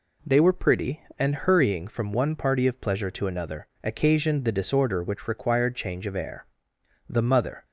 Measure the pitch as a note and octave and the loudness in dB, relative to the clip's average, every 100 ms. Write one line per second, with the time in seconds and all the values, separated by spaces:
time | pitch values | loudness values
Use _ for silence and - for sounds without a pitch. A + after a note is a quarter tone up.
0 | _ _ C#3 C3+ F3 - - A2+ E2 D3+ | _ _ 2 4 4 4 2 2 0 -6
1 | - - C#3 D3 - F#3 A#2+ F2+ F#2 - | -12 -4 -2 0 2 4 4 0 -6 -6
2 | G#2 G#2+ D3 D#3 C3+ C3+ B2+ A#2+ - G2 | -4 -2 -2 -2 -2 2 0 0 -2 -2
3 | G2 - G2 F2+ E2 D#2 - _ A#2 - | -2 -2 -4 -2 -6 -8 -10 _ -8 0
4 | D#3 D#3 D#3 D3 A#2+ G2 F#2 C#3 C3 F#2 | 2 2 2 0 0 -2 0 0 2 0
5 | F2 G#2 - A2 - A#2+ B2 B2 G2 F2+ | -2 -6 -6 -4 0 0 0 -4 -8 -6
6 | G2+ F#2+ C#2+ A1+ - _ _ _ _ _ | -4 -4 -6 -10 -18 _ _ _ _ _
7 | - A#2 A#2 C3 D#2+ G1+ _ | -4 -2 2 2 2 -10 _